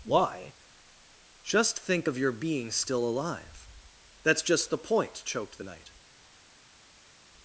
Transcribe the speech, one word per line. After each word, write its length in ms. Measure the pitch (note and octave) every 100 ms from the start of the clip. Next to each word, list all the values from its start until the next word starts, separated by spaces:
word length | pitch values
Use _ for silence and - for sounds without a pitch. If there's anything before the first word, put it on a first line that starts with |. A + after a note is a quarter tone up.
"Why, 520 | A2 D3+ F#3 - - - - - - - - - - -
just 340 | - G3+ A3+ -
think 320 | - F3 D#3
of 100 | B2+
your 140 | C3+
being 400 | A2+ E3 D3 A#2
still 340 | - - B2+
alive!" 640 | A#2 A#2+ E3 G#2+ - - - - - - - -
"That's 200 | D#3+ D#3
just 280 | - D#3+ -
the 80 | D#3
point," 440 | - A3 C#3 -
choked 340 | - B2+ G#2 -
the 60 |
Knight. 320 | G2 E2 - - - - - - - - - - - - - - - -